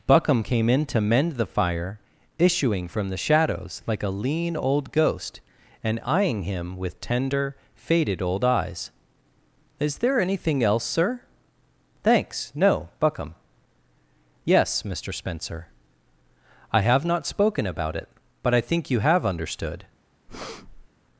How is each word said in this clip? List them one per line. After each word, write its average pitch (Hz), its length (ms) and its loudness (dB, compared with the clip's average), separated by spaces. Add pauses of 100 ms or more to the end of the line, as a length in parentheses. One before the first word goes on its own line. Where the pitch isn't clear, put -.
Buckham 135 360 4
came 113 280 2
in 143 160 4
to 117 140 0
mend 123 340 2
the 117 120 0
fire, 90 540 -2 (380)
issuing 107 500 2
from 98 220 -2
the 95 80 -4
shadows 104 680 0
like 110 160 -2
a 101 80 -2
lean 151 460 -2
old 139 360 -2
ghost 139 480 0 (440)
and 110 200 -2
eyeing 139 400 0
him 90 340 -4
with 92 220 -6
tender, 135 560 -2 (200)
faded 120 460 -2
old 95 220 0
eyes. 90 480 -2 (880)
"Is 147 180 -2
there 262 220 2
anything 175 440 0
else, 107 220 2
sir?" 226 360 0 (840)
"Thanks, - 500 0
no. 139 360 2 (100)
Buckham." 82 340 -2 (1080)
"Yes, - 420 0
Mister 95 260 -6
Spencer." 82 560 -8 (1040)
"I 104 100 4
have 123 220 2
not 170 220 -2
spoken 208 400 0
about 82 300 -4
it, - 120 -8 (360)
but 123 100 4
I 123 80 4
think - 280 -4
you 120 100 2
have 147 260 2
understood. 82 640 -4 (1300)